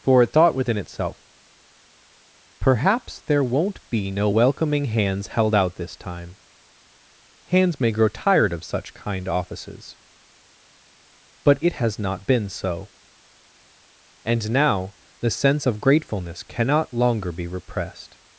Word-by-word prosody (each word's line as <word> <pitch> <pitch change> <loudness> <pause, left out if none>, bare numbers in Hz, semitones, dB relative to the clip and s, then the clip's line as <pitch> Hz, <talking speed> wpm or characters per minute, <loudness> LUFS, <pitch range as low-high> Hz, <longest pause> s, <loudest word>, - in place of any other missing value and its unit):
For 130 -2 +6
it - - -2
thought 165 +2 +6
within 125 -4 -1
itself 100 - -6 1.4
Perhaps 145 - +1
there 145 -2 +2
won't 150 +11 -1
be 100 -4 -2
no 100 +2 0
welcoming 140 +7 +2
hands 100 -5 -1
held 110 -2 +1
out 95 -3 +2
this 85 0 -8
time; 85 0 -11 1.1
hands 180 -4 +2
may 115 -3 +2
grow 110 0 +3
tired 110 - +3
of 85 0 -6
such - - -6
kind 95 -2 -6
offices. 90 -2 -6 1.5
But 140 -1 +6
it 175 +1 +2
has 115 -5 -2
not 95 -2 -4
been 115 -5 +2
so. 90 -2 -5 1.4
And 115 -1 0
now 105 -7 +1 0.2
the 120 - 0
sense 140 +2 +2
of 110 -4 0
gratefulness 105 - +1
cannot 135 +3 0
longer 120 -7 0
be 85 +1 -7
repressed. 90 +1 -8
115 Hz, 130 wpm, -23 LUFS, 95-140 Hz, 1.5 s, For